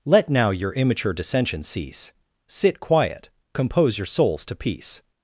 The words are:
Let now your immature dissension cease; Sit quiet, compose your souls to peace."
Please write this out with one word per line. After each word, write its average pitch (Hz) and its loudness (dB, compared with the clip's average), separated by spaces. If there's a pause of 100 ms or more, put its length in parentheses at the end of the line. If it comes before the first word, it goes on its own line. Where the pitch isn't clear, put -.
Let 190 4
now 123 2
your 95 -2
immature 120 0
dissension 90 -2
cease; - -4 (360)
Sit - 0
quiet, 147 0 (240)
compose 131 2
your 98 -4
souls 95 0
to - -10
peace." - -6 (220)